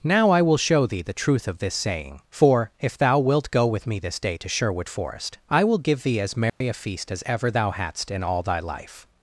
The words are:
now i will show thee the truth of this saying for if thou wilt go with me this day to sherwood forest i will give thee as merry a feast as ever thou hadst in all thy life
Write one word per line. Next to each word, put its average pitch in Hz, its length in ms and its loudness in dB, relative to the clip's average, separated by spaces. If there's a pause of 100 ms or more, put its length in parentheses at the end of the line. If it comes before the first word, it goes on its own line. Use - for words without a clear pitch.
now 202 280 4
i 175 100 6
will 160 160 6
show 143 300 4
thee 92 160 -4
the 95 100 -6
truth - 340 0
of 90 120 -8
this 98 160 -4
saying 73 460 -6 (100)
for 127 480 4
if - 180 -4
thou 139 220 4
wilt 139 320 0
go 120 160 2
with 110 180 -2
me 107 140 -4
this 87 200 -8
day 92 180 -4
to 92 120 -10
sherwood 92 400 -2
forest - 480 -8 (120)
i 160 160 4
will 226 120 2
give 147 260 0
thee 117 180 0
as 98 160 -4
merry 117 320 -2
a 110 40 -4
feast - 380 -8
as 92 140 -8
ever 120 260 -2
thou 107 200 0
hadst - 380 -6
in 95 140 -4
all 90 180 -2
thy 87 200 -2
life - 480 -12 (140)